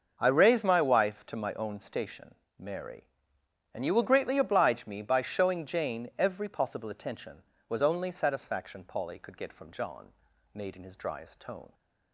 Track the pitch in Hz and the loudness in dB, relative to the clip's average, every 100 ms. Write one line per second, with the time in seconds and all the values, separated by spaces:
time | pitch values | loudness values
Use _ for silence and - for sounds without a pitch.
0 | _ _ 120 139 208 240 196 175 139 120 | _ _ 4 8 8 6 4 4 6 6
1 | 107 - - 117 104 - 110 104 - 131 | 4 0 -10 -4 -4 -4 -6 -6 -6 -6
2 | 104 - - _ _ _ 98 95 62 58 | -6 -10 -18 _ _ _ -8 -8 -8 -12
3 | _ _ _ _ _ _ _ 110 139 208 | _ _ _ _ _ _ _ -6 0 0
4 | 202 269 269 277 214 196 147 117 - 101 | 4 2 2 0 2 4 4 2 -6 -10
5 | 104 131 127 - 185 180 143 170 147 113 | 0 0 0 2 2 0 -4 -4 -2 -4
6 | 120 - 190 185 208 - 131 - 110 101 | -8 -2 -2 0 -8 -4 -4 -4 -8 -8
7 | 143 113 - 73 _ _ _ 113 143 175 | -8 -8 -12 -18 _ _ _ 2 2 2
8 | 185 175 147 135 - 98 - 95 92 104 | -4 -2 -2 -2 -4 -6 -6 -16 -8 -6
9 | 87 87 - 95 90 - 80 90 117 62 | -6 -8 -14 -10 -10 -10 -16 -8 -8 -8
10 | 50 _ _ _ _ 104 101 92 92 92 | -18 _ _ _ _ -10 -8 -10 -16 -8
11 | 92 73 80 - - 95 - _ _ _ | -8 -8 -12 -16 -14 -14 -16 _ _ _
12 | _ | _